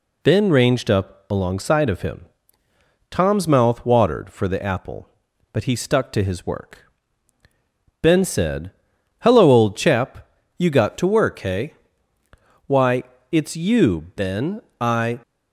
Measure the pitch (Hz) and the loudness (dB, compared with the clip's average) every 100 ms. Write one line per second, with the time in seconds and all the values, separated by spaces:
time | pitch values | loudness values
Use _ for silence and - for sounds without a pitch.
0 | _ _ 135 185 214 139 123 123 - 98 | _ _ 0 2 2 2 2 0 0 -2
1 | 98 _ _ 101 90 95 - 151 143 87 | -2 _ _ -4 -4 -6 -2 -2 0 -4
2 | 78 50 - _ _ _ _ _ _ _ | -8 -10 -20 _ _ _ _ _ _ _
3 | _ - 185 208 165 139 117 117 120 120 | _ -2 0 0 2 2 2 0 0 2
4 | 98 60 95 - 98 92 101 92 - 53 | 2 -2 -10 -8 -6 -4 -6 -8 -8 -16
5 | - _ _ _ _ 110 - 117 - 143 | -18 _ _ _ _ -6 -4 -6 -2 -4
6 | 131 113 98 87 - - - - _ _ | -2 -4 -4 -4 -8 -10 -12 -20 _ _
7 | _ _ _ _ _ _ _ _ _ _ | _ _ _ _ _ _ _ _ _ _
8 | 160 180 185 - 82 71 87 _ _ _ | 2 2 0 -2 -4 -6 -10 _ _ _
9 | _ _ 233 247 165 120 110 - - 120 | _ _ 4 6 8 6 4 0 0 0
10 | 131 - - _ _ _ 175 139 104 - | -4 -10 -20 _ _ _ 0 2 0 -2
11 | 180 220 143 - 98 92 143 _ _ _ | -2 0 -2 -4 -6 -6 -8 _ _ _
12 | _ _ _ _ _ _ - 139 127 127 | _ _ _ _ _ _ -2 0 2 -2
13 | - _ _ 160 151 160 175 240 143 82 | -6 _ _ -4 -4 -8 -2 2 2 0
14 | 82 - 95 98 151 208 _ _ 120 117 | -8 -8 -6 -4 -6 -8 _ _ -4 -2
15 | 117 120 _ _ _ | -4 -6 _ _ _